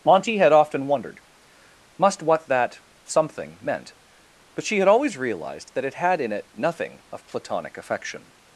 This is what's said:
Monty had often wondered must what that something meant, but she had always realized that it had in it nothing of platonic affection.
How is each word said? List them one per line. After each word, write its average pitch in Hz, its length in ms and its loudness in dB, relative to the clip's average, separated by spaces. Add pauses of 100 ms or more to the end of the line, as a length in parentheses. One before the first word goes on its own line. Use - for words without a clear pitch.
Monty 190 340 4
had 175 140 6
often 151 360 4
wondered 139 340 -4 (760)
must 196 260 0
what 160 240 0
that 127 320 0 (240)
something 90 580 -4
meant, 110 320 -8 (600)
but 156 100 -10
she 208 140 -2
had 190 80 4
always 220 300 2
realized 82 580 -8
that 131 100 -4
it 135 80 -6
had 175 260 -2
in 120 120 -4
it 101 220 -8
nothing 123 580 -6
of - 160 -16
platonic 95 500 -10
affection. - 560 -10 (220)